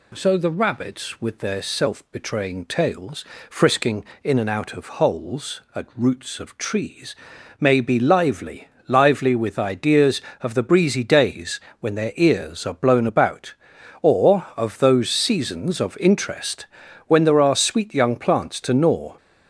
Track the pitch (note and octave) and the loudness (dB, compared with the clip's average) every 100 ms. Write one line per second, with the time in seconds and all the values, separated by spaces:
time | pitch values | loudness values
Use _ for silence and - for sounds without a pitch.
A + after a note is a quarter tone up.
0 | _ - F#3+ F#3+ E3+ E3 A3 C3 G2+ - | _ -4 0 0 -2 -2 -4 -4 -12 -12
1 | - - A2+ - G#2 G2 - - C3 G2 | -14 -8 -8 -6 -6 -6 -6 -2 -4 -4
2 | _ A#2 - A2 F#2+ F#2 F2+ - D#3 F2 | _ -14 -8 -6 -6 -8 -6 -2 -2 -4
3 | F#2 D3+ - - - - D#3+ - B2 G#2 | -12 -14 -18 -20 -18 0 2 2 -4 -4
4 | - - - C3 G#2+ G#2+ - - - - | -10 -10 -2 0 0 -4 -6 -12 -14 0
5 | D3+ E2 G#2+ C3 - - _ - - - | 0 0 -8 -10 -10 -16 _ -12 -12 -2
6 | B2 C3 - - D#2+ - - G#3+ - - | 0 -2 -10 -14 -16 -12 -4 -4 -4 -12
7 | - - - - - _ C#3+ C3+ B2 B2 | -20 -20 -20 -20 -20 _ 2 4 2 0
8 | B2+ F#3 E3 A2+ E2 D2 - _ - C3 | 4 4 2 -2 -10 -14 -20 _ 0 4
9 | C#3+ C3 C3 B2 A2 - G2+ F#2 D3+ D3 | 4 4 0 0 -2 -4 -6 -4 2 4
10 | C#3+ C3 - - B2 A2+ A2+ F3+ D#3+ B2 | 4 0 -10 -10 -4 -4 2 2 2 -2
11 | A#2 D3+ A2 - E2+ - - _ A2+ G2+ | 4 4 4 -2 -12 -12 -16 _ -8 -6
12 | A2 - E3+ G2+ D#2 E2+ G2 F2+ C3 B2+ | -6 2 2 2 -4 -10 -10 -2 2 4
13 | A2+ D3+ A2+ D#2 - - _ - - - | 2 2 0 -2 -20 -20 _ -20 -20 0
14 | E3 G#2+ C3+ G3 - - A2+ - C3+ B2+ | 2 4 4 4 -2 -6 -6 2 4 4
15 | A2+ - - G3+ G#2 E2+ B2+ F3 G2 - | 0 -4 -2 -2 -4 -6 -6 -4 -6 0
16 | F3 G3+ - - - - - - - - | 2 2 -2 -8 -10 -12 -16 -20 -20 -20
17 | _ D#3+ D#3+ D3 C#3 C3 - A3+ G#3 C#3 | _ 2 4 4 4 2 0 -2 -2 0
18 | A#2+ A#2 - D3 E2+ - - B2+ E3 F#2 | 0 0 0 0 -2 -10 -2 2 2 0
19 | D2 - _ _ | -6 -18 _ _